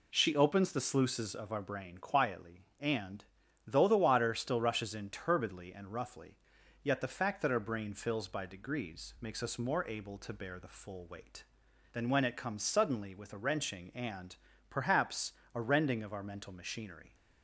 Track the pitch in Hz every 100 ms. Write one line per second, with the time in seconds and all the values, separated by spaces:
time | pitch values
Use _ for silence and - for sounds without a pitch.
0 | _ - - 143 143 196 185 139 - 139
1 | 127 - 107 110 101 107 95 101 92 87
2 | - 143 120 87 87 90 - _ 143 131
3 | 95 101 - _ _ _ - 135 196 214
4 | 160 123 117 113 - 123 120 117 110 107
5 | 101 - - 170 110 90 87 95 98 110
6 | 120 - 82 - _ _ - _ 139 131
7 | - - 190 196 147 123 104 113 107 98
8 | 117 113 101 104 92 95 110 147 87 82
9 | - - 113 - 117 - 120 165 170 107
10 | 101 101 - 104 95 90 90 - - 95
11 | 85 85 - - - _ _ _ _ 117
12 | 120 139 127 117 120 104 - 208 208 117
13 | 101 95 101 101 120 156 - 92 87 123
14 | 120 95 90 - _ _ _ 139 139 180
15 | - - - - _ 120 113 147 151 117
16 | 107 104 98 101 98 92 - - 104 80
17 | - _ _ _